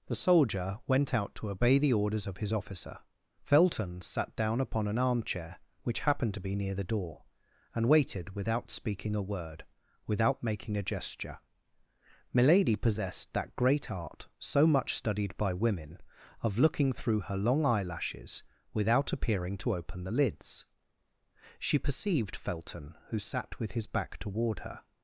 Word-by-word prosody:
The -, -, 0 dB
soldier 110 Hz, -, +3 dB
went 135 Hz, +2 st, +2 dB
out 105 Hz, -4 st, 0 dB
to 110 Hz, -, -5 dB
obey 120 Hz, +7 st, +4 dB
the 140 Hz, -2 st, +3 dB
orders 105 Hz, -1 st, +1 dB
of 95 Hz, -1 st, -6 dB
his 105 Hz, 0 st, -1 dB
officer. 100 Hz, -4 st, -3 dB, 0.4 s
Felton 110 Hz, -, +3 dB
sat -, -, -1 dB
down 110 Hz, +2 st, 0 dB
upon 110 Hz, -5 st, -1 dB
an 105 Hz, +2 st, -1 dB
armchair 115 Hz, -9 st, -1 dB, 0.2 s
which 120 Hz, -, -1 dB
happened 140 Hz, -7 st, +1 dB
to 100 Hz, -, -5 dB
be 95 Hz, +1 st, -4 dB
near 100 Hz, -1 st, -2 dB
the 100 Hz, +1 st, -3 dB
door, 90 Hz, -5 st, -4 dB, 0.5 s
and 115 Hz, +2 st, +1 dB
waited 100 Hz, -, +3 dB
without 115 Hz, +4 st, -2 dB
speaking 105 Hz, 0 st, -2 dB
a 105 Hz, -, 0 dB
word, 85 Hz, -5 st, -6 dB, 0.4 s
without 110 Hz, +1 st, +2 dB
making 105 Hz, -2 st, -3 dB
a 100 Hz, -, -1 dB
gesture. 95 Hz, -, -3 dB, 0.9 s
Milady 130 Hz, -, +6 dB
possessed 105 Hz, -6 st, 0 dB
that -, -, -3 dB
great 135 Hz, +4 st, +2 dB
art, 85 Hz, -5 st, -8 dB
so 145 Hz, +3 st, +4 dB
much 140 Hz, -4 st, +3 dB
studied 105 Hz, -2 st, -1 dB
by 100 Hz, -4 st, 0 dB
women, 90 Hz, -6 st, -2 dB, 0.4 s
of 110 Hz, 0 st, -1 dB
looking 145 Hz, -3 st, +4 dB
through 110 Hz, -4 st, 0 dB
her 95 Hz, +3 st, -5 dB
long 125 Hz, +9 st, +2 dB
eyelashes 95 Hz, -9 st, 0 dB, 0.3 s
without 115 Hz, +6 st, +2 dB
appearing 100 Hz, -3 st, -1 dB
to 120 Hz, +3 st, 0 dB
open 90 Hz, +1 st, -7 dB
the 95 Hz, -, -5 dB
lids. 130 Hz, -3 st, 0 dB, 0.9 s
She 145 Hz, -, +2 dB
perceived 140 Hz, -, 0 dB
Felton, 80 Hz, -2 st, -7 dB
who 110 Hz, -, -2 dB
sat 120 Hz, +5 st, -3 dB
with 110 Hz, -3 st, -3 dB
his 110 Hz, -2 st, -2 dB
back -, -, -4 dB
toward 110 Hz, 0 st, -2 dB
her. -, -, -11 dB
110 Hz, 160 wpm, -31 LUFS, 95-125 Hz, 0.9 s, Milady